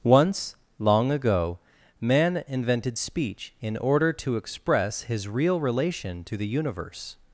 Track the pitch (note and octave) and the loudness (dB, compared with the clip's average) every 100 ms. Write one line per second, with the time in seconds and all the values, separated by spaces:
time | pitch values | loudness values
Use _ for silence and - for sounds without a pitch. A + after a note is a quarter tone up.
0 | A#2 C3 E3+ G3 - - _ _ G#2+ G#2+ | 8 6 6 -2 -10 -16 _ _ 4 4
1 | B2+ C#3+ B2 F#2+ E2+ F2 _ _ _ _ | 4 0 2 2 0 -4 _ _ _ _
2 | A#2 C3+ E3+ F3+ - C3 A#2+ A#2+ B2 A#2 | 2 4 2 0 -4 -4 0 0 -2 -6
3 | - - B2 - - _ A2 A2 B2+ D3 | -8 -4 -4 -6 -16 _ -6 -2 0 2
4 | D#3+ D#3 - A#2 - - - C3 G2 - | 2 -2 -4 -4 -6 -8 0 2 2 -4
5 | - A2+ G2+ A2+ E3 F3+ C3+ A#2+ E3 E3+ | -6 -6 -4 -2 0 0 0 0 -2 -4
6 | F#2+ F2 E2+ G#2 G#2 C3 D3+ F2 - - | -8 -8 -8 -6 -4 -2 -4 -6 -10 -12
7 | - - _ | -16 -18 _